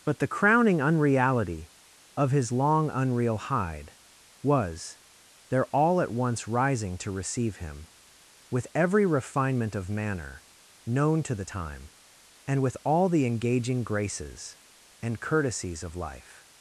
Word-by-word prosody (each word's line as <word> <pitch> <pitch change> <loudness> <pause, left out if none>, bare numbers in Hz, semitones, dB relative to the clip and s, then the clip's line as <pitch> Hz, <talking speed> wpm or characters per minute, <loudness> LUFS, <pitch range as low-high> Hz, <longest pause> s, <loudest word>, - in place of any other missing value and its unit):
But 150 - -1
the 140 - +1
crowning 205 - +5
unreality 130 - +2 0.5
of 140 -2 +2
his 135 -5 +2
long 150 +4 +3
unreal 120 -3 0
hide, 90 - -4 0.5
was, 120 - 0 0.5
their 130 0 +1
all 165 +6 +3
at - - -2
once 120 -2 -2
rising 120 -6 0
to 100 - -7
receive 95 +2 -4
him, 80 -3 -13 0.6
with 125 -2 -3
every 185 +7 +4
refinement 135 - 0
of 100 -2 -6
manner 100 -9 -6 0.4
known 150 +6 +2
to 135 -2 -4
the 100 - -8
time, 80 -7 -10 0.6
and 135 -1 0
with 130 -3 -1
all 170 +7 +3
the 150 -7 +3
engaging 120 +2 0
graces 100 - -6 0.5
and 115 -2 -5
courtesies 110 - -1
of 90 -1 -11
life. 80 -8 -12
120 Hz, 135 wpm, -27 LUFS, 100-140 Hz, 0.6 s, crowning